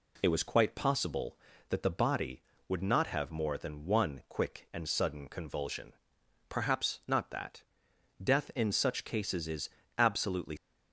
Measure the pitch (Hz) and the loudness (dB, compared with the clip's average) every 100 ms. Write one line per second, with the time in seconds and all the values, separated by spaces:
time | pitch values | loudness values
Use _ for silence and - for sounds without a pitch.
0 | _ - 92 82 - 117 113 - 139 139 | _ 0 2 2 2 4 2 2 0 0
1 | 82 69 60 _ - - _ 98 98 87 | -2 -2 -4 _ -20 -20 _ 0 0 2
2 | 127 139 71 64 _ _ _ 92 95 127 | 2 2 -2 -6 _ _ _ 0 4 2
3 | 160 76 73 80 78 71 80 76 78 110 | 2 -2 -2 -2 0 0 -4 -6 2 2
4 | 90 67 - - 87 - - - 80 - | 2 -2 -8 -2 -2 -4 -10 -6 -4 0
5 | 87 73 71 - 78 76 71 - 55 _ | 0 0 -8 -8 -4 -4 -4 -6 -10 _
6 | _ _ _ _ _ 120 110 131 - - | _ _ _ _ _ -4 0 0 -2 -6
7 | - 131 - 52 50 - _ _ _ _ | -2 -2 0 -8 -8 -14 _ _ _ _
8 | _ _ 98 139 - 135 110 - 131 - | _ _ 2 2 2 0 0 2 0 0
9 | - 113 101 90 78 78 - _ _ - | -4 -2 0 -2 -2 -4 -6 _ _ 4
10 | 117 104 101 92 - 76 _ _ _ | 4 4 -2 -2 -4 -8 _ _ _